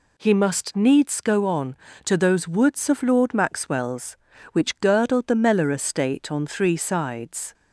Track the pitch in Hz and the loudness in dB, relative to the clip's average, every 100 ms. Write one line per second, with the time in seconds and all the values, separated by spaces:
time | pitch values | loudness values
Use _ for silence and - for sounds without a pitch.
0 | _ _ 214 202 196 175 - 196 226 285 | _ _ 2 4 2 -2 -6 0 4 4
1 | 277 - - 208 196 165 131 131 - - | 2 -2 -2 0 0 -2 -4 -10 -20 -14
2 | - 185 185 185 170 175 277 - - 277 | -2 2 2 2 -2 2 2 0 -2 0
3 | 247 247 247 214 185 - - 135 123 123 | 2 2 2 0 -2 -4 -4 -4 -4 -6
4 | - - _ - - 165 156 - 196 208 | -10 -16 _ -20 -4 -2 -2 0 2 2
5 | 233 254 - 226 226 208 147 139 - - | 2 -2 0 2 2 2 2 -2 -4 -2
6 | 131 135 - 147 147 - 190 165 - 180 | -2 -4 -6 -6 -6 -2 -2 -2 -2 -4
7 | 139 117 120 - - _ _ | -4 -8 -10 -12 -12 _ _